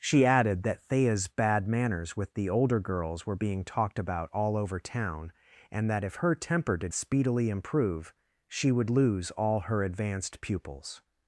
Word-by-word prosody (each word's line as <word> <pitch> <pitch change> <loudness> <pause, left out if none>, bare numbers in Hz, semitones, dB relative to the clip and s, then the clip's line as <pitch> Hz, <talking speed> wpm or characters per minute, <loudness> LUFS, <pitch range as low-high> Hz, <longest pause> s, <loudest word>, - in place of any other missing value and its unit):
She 140 -4 +7
added 115 -8 +5
that - - -2
Thea's 120 -8 +2
bad 105 0 +1
manners 110 -8 -1
with 100 -1 -5
the 100 -3 -2
older 120 +3 +3
girls 90 -2 -4
were 105 - -2
being 95 -1 -3
talked 110 0 -2
about 85 -4 -4
all 105 +1 0
over 100 -3 -2
town, 85 -6 -6 0.4
and 110 +2 0
that 105 -1 0
if 95 - -6
her 170 -1 +2
temper 170 0 0
did 90 -4 -6
speedily 125 -4 +1
improve 95 - -1 0.4
she 135 -2 +2
would 120 -2 +1
lose 110 -9 +3
all 110 +1 0
her 105 0 -1
advanced 95 0 -4
pupils. 70 -1 -7
105 Hz, 170 wpm, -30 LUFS, 95-120 Hz, 0.4 s, She